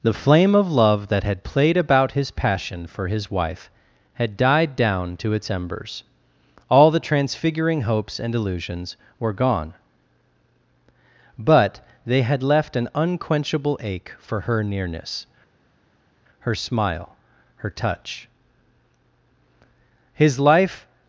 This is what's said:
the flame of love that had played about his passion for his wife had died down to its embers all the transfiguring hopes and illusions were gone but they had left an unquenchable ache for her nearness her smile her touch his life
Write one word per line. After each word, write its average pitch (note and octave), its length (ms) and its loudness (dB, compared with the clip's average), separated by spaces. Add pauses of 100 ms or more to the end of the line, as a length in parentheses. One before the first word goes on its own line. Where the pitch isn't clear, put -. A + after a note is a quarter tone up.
the A2+ 100 2
flame F3 420 4
of G3 160 2
love G#2+ 380 2
that G2+ 140 0
had G2+ 200 -4
played D#3 340 0
about C3+ 360 2
his C#3 180 -2
passion F#2 560 -4
for F#2 200 -6
his G#2 220 -4
wife E2 400 -4 (460)
had G#2+ 220 -4
died C#3 380 2
down F#2 440 -2
to G#2+ 140 -2
its G#2+ 180 -4
embers F2+ 540 -8 (680)
all C#3+ 180 8
the D#3+ 120 2
transfiguring D#3 800 -2
hopes G#2+ 400 -4
and A#2 120 -4
illusions F2+ 600 -4 (240)
were A2+ 140 -2
gone F#2+ 400 -2 (1600)
but A2+ 440 4 (260)
they B2+ 140 2
had B2+ 240 0
left D3 320 0
an A#2+ 180 0
unquenchable D3+ 880 -2
ache F#2+ 380 -8
for G#2+ 220 -6
her A2+ 200 -2
nearness F#2+ 640 -6 (1160)
her A#2 100 -2
smile G2 640 -4 (400)
her G#2 120 -8
touch - 600 -8 (1800)
his C#3+ 260 2
life D#3+ 480 4 (220)